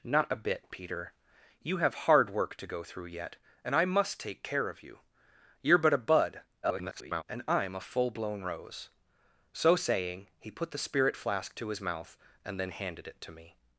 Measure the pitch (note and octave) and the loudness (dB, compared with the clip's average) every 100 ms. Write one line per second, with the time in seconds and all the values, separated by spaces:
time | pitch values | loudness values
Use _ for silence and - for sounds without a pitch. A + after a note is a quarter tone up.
0 | A#2 D3 - A2 G#2 F#2+ _ - F2+ F2 | 2 0 2 -2 -2 -2 _ -12 -6 -6
1 | F2+ _ _ _ - _ D3 F3+ D#3 - | -8 _ _ _ -20 _ -4 0 0 0
2 | - D3+ G#2 G2+ F#2 - F#2+ F2 E2+ - | 6 8 6 0 -2 -4 -8 -8 -6 -10
3 | F2 E2+ F2 - _ _ B2 C#3 F#3 F#3+ | -8 -8 -8 -10 _ _ -2 0 2 2
4 | - - G#2+ G2 - C#3+ G#2 E2+ C#2 A1+ | 0 -4 -8 -8 -4 -2 -2 -6 -16 -18
5 | _ _ _ _ - _ C3 E3+ D#3 C#3 | _ _ _ _ -20 _ 4 6 6 4
6 | A2+ D#3 F2 E2+ - _ - F#2+ F2+ - | 6 6 6 -2 -20 _ -2 0 -4 -8
7 | - E2 - A#2+ - E3 F#2+ F#2+ - B2+ | -6 -6 -4 -8 0 0 0 -6 -4 0
8 | B2 A2+ A2 G#2 F#2 E2 E2+ - - _ | 0 0 -4 -2 -4 -4 -8 -14 -16 _
9 | _ _ _ _ _ - D#3+ F3 - G#2 | _ _ _ _ _ 2 4 4 2 0
10 | F2+ F#2 G2+ _ A2 - - - - C#3 | 0 -6 -14 _ -14 -8 -6 -6 -4 2
11 | C3+ - A#2 G2 - - G#2+ G2+ F#2+ E2 | 2 2 -2 -2 -4 -8 -6 -4 -4 -4
12 | D#2+ - - _ - F#2+ F#2 - F#2+ E2 | -8 -18 -20 _ -8 -4 -4 -4 -8 -6
13 | - - - D#2+ E2 _ _ | -12 -14 -16 -16 -20 _ _